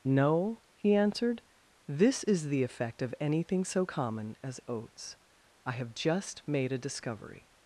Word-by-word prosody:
No," 155 +11 +4
he 205 0 +4
answered," 230 +3 +3 0.5
this 210 - +4
is 185 -8 +2
the 140 -2 +2
effect 125 -1 -5
of 130 -2 -3
anything 165 +5 +1
so 185 0 +1
common 110 -10 -4
as 130 -1 -8
oats. 115 -2 -8 0.5
I 130 - -2
have 120 -2 -7
just 160 - -1
made 135 -3 0
a 130 - -1
discovery." 125 -4 -8
145 Hz, 150 wpm, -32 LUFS, 125-185 Hz, 0.5 s, No